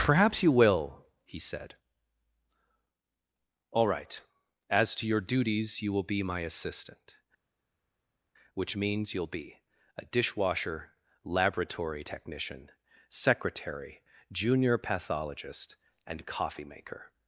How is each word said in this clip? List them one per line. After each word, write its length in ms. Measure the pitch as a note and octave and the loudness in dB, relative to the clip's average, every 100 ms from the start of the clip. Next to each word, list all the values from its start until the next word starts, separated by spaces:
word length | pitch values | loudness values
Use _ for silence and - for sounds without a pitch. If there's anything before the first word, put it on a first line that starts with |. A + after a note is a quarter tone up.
"Perhaps 400 | - D3+ G#3+ - | 4 6 4 4
you 100 | F3 | 4
will," 560 | B2 A2+ F2+ C#2+ C2+ _ _ | 8 8 6 0 -10 _ _
he 120 | _ - | _ -6
said. 380 | - D2+ - - _ _ _ _ _ _ _ _ _ _ _ _ _ _ _ _ _ _ _ | -4 -4 -10 -18 _ _ _ _ _ _ _ _ _ _ _ _ _ _ _ _ _ _ _
"All 180 | A2+ A2 | 2 4
right. 320 | D#2 C#2 - _ _ _ _ _ | 2 -4 -14 _ _ _ _ _
As 280 | G2+ A2+ | 2 2
to 100 | - | 0
your 160 | A2 G#2+ | 0 0
duties 640 | F#2 C3 A2+ G#2+ G#2+ - | 0 0 2 0 -2 -2
you 100 | G#2 | 0
will 160 | G2 F#2 | -2 0
be 140 | G2+ | -2
my 160 | F#2+ F2 | -2 -2
assistant, 800 | E2+ - E2+ - - - - - _ _ _ _ _ _ _ _ _ _ _ _ _ | -2 -2 -2 -4 -8 -14 -20 -20 _ _ _ _ _ _ _ _ _ _ _ _ _
which 220 | - F#2 G2+ | -6 -4 0
means 360 | G2+ G#2 G#2 | 0 0 -2
you'll 220 | F#2 E2 | -4 -4
be 280 | F2 C#2+ - _ _ _ - | -6 -10 -18 _ _ _ -16
a 80 | - | -2
dishwasher, 920 | A#2+ A#2 - F#2+ F2+ - D#2+ - _ _ _ | 0 0 0 0 0 -4 -8 -12 _ _ _
laboratory 800 | - F2+ F#2+ F#2+ F2 - D#2+ D2+ | -2 4 4 2 -4 -2 -4 -4
technician, 720 | D2+ - - D2 - C2+ C#2 _ _ _ _ | -8 -10 -10 -8 -8 -10 -16 _ _ _ _
secretary, 920 | - - B2 F2+ - - D2 C#2+ - _ - _ | 0 2 2 -2 -6 -8 -8 -12 -16 _ -20 _
junior 440 | F#2 G#2+ C3 B2+ A#2+ | -2 2 4 4 2
pathologist, 1000 | - F#2+ - D#2 D2+ C#2 C#2 C#2+ - - _ _ | 0 -4 -2 -4 -4 -8 -10 -8 -10 -12 _ _
and 220 | - D#2+ - | -10 -10 -8
coffee 380 | - E2 - | -4 -4 -4
maker. 480 | D2 D2 - - - _ | -12 -14 -14 -14 -14 _